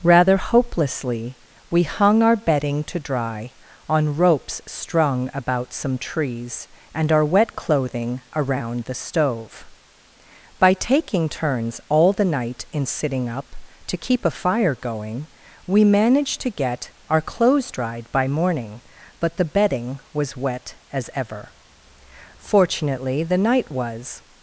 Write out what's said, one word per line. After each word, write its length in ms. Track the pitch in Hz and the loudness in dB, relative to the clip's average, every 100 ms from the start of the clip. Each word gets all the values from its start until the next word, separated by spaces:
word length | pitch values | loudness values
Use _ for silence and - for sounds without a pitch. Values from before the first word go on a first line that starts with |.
Rather 340 | 170 170 180 190 | 8 6 6 2
hopelessly 1000 | - 233 247 - 139 - 127 117 117 131 - - - | 4 2 4 -2 -2 -2 -4 -4 -6 -12 -20 -20 -2
we 140 | 170 | 0
hung 400 | 160 - 208 220 | 0 2 4 6
our 120 | 226 | 4
bedding 480 | 226 - 147 147 143 | 2 2 0 0 -2
to 140 | 151 - | -4 -8
dry 520 | - 131 113 110 117 - - - - | -4 -4 -4 -6 -10 -16 -20 -20 -2
on 280 | 156 151 | 0 0
ropes 460 | 147 180 147 - - | 2 4 4 0 -12
strung 640 | - - - 165 151 127 131 | -6 -6 -2 0 2 0 -2
about 400 | 131 120 127 123 | -4 -4 -4 -4
some 240 | - 139 127 | -4 -2 -4
trees, 720 | - - 143 117 120 - - - - | -4 -4 -4 -4 -6 -8 -10 -18 -10
and 160 | - 156 | -4 2
our 140 | 156 | 2
wet 300 | 151 185 233 | 4 2 2
clothing 680 | - - 147 127 123 117 127 - | -2 0 0 0 -4 -4 -6 -6
around 500 | 160 135 135 117 120 | -4 -2 -2 -2 -6
the 80 | 117 | -6
stove. 760 | 127 - 170 147 117 110 - - - _ _ _ _ - - - - | -8 -2 0 0 -2 -8 -18 -20 -20 _ _ _ _ -20 -20 -20 2
By 140 | 185 | 2
taking 540 | 190 - 285 - 180 160 | 2 2 0 2 -2 -2
turns 540 | - 156 123 113 - _ | -2 -2 -2 -4 -6 _
all 240 | 156 175 | 4 4
the 120 | 196 | 4
night 400 | 190 143 120 123 - | 0 0 -4 -8 -8
in 140 | 151 | -4
sitting 420 | 135 - 143 131 120 | -2 -2 -2 -2 -4
up, 280 | 120 - - - - - | -6 -8 -12 -12 -16 -10
to 100 | 180 | -8
keep 260 | - 247 | -2 0
a 60 | 170 | 0
fire 480 | - 180 214 196 127 | -2 -2 0 0 -2
going, 460 | 123 110 107 117 156 - - - - | -6 -6 -6 -8 -10 -18 -20 -18 0
we 180 | 202 | 4
managed 560 | 208 202 226 269 285 - | 6 4 4 2 0 -4
to 100 | 254 | -6
get 400 | - 127 123 - - - | -2 -4 -4 -10 -18 -2
our 140 | 160 | 0
clothes 500 | - - 233 285 - | 0 2 4 4 0
dried 360 | - 117 117 117 | -6 -6 -6 -4
by 160 | 135 131 | -2 0
morning, 540 | 143 180 160 110 113 - - - - | 0 0 -2 -6 -14 -18 -20 -20 -4
but 180 | 165 - | -4 -2
the 60 | |
bedding 560 | 160 196 208 123 120 135 - | 0 2 2 0 -4 -8 -6
was 240 | 151 143 131 | -4 -4 -4
wet 380 | 131 123 - - _ | -4 -4 -10 -20 _
as 160 | 139 120 | -6 -4
ever. 380 | - 123 104 104 - _ - - - - - - - | -6 -6 -8 -14 -20 _ -20 -20 -20 -20 -20 -20 -20
Fortunately, 840 | - 208 180 - 147 131 131 135 | 2 4 4 2 -2 -2 -2 -4
the 160 | 165 180 | 0 0
night 320 | 214 262 - | 2 2 0
was 520 | 131 120 117 120 - _ - | -4 -6 -6 -10 -12 _ -20